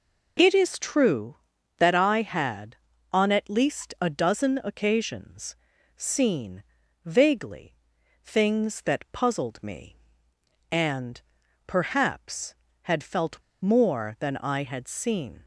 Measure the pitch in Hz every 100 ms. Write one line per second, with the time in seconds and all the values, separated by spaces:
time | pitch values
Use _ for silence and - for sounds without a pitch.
0 | _ _ _ - 370 392 359 - - 302
1 | 247 123 107 - _ _ _ _ 170 180
2 | 190 220 208 185 135 101 107 - _ _
3 | _ 185 196 208 - 208 277 - - -
4 | 175 143 170 202 269 269 202 - 208 220
5 | - 101 - 87 - - _ _ _ _
6 | - - 247 160 104 92 - _ _ _
7 | 170 170 302 247 107 78 - _ _ _
8 | _ _ - 220 214 214 214 - - 139
9 | - - 247 220 123 - 104 82 - _
10 | _ _ _ _ _ _ _ 165 160 135
11 | 123 120 _ _ _ _ - 185 160 277
12 | 220 87 - - - _ _ _ - 160
13 | - 190 165 - _ _ 190 233 220 127
14 | 107 110 147 139 143 139 143 131 123 -
15 | 240 208 120 73